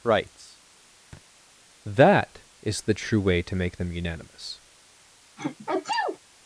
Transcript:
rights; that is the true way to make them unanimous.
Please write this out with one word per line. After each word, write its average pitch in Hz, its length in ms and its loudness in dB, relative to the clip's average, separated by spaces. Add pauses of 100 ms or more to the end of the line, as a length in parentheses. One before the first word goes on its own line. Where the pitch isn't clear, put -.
rights; - 560 -2 (1300)
that 131 580 4 (180)
is - 220 -6
the 110 100 0
true 107 280 0
way 90 220 2
to - 120 -8
make 90 220 -4
them 87 140 -6
unanimous. - 720 -10 (1800)